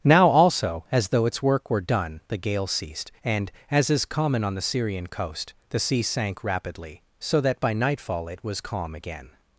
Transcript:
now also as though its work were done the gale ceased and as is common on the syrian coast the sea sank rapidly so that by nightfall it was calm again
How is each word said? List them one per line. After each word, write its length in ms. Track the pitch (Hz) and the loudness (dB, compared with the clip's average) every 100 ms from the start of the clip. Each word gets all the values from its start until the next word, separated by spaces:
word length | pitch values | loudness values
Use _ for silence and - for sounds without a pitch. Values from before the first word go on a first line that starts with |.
now 260 | 143 165 180 | 8 8 8
also 560 | 135 175 - 92 82 - | 8 6 4 -2 -4 0
as 180 | 131 104 | 0 2
though 160 | 123 | 2
its 180 | 117 - | 0 0
work 260 | 135 135 - | 0 0 0
were 120 | 107 | -2
done 400 | 90 113 82 78 _ | 0 -2 -2 -10 _
the 100 | 101 | -6
gale 300 | 104 101 98 | -2 -2 -2
ceased 440 | - 80 76 - - | -4 -6 -10 -12 -8
and 280 | 127 107 98 - _ | -4 -2 -4 -10 _
as 200 | 147 139 | 2 4
is 160 | 147 | 0
common 380 | - - 156 123 | 0 -2 0 0
on 120 | 101 | -2
the 60 | 95 | -4
syrian 460 | - 131 113 95 87 | -4 -2 -2 -4 -8
coast 460 | - 85 78 - - _ | -8 -8 -8 -12 -14 _
the 100 | 117 | -4
sea 220 | - 127 | 0 0
sank 420 | 110 - 104 92 | 0 -2 -4 -4
rapidly 600 | 107 92 90 85 82 - _ _ | -4 -4 -6 -12 -14 -16 _ _
so 200 | - 156 | 0 2
that 180 | 131 127 | 2 0
by 140 | 123 | 0
nightfall 540 | 107 127 143 - 87 82 | 2 0 -2 -4 -6 -6
it 160 | 87 | -8
was 180 | 110 98 | -8 -8
calm 360 | - 104 82 80 | -6 -6 -6 -8
again 340 | 87 78 65 _ _ | -10 -12 -14 _ _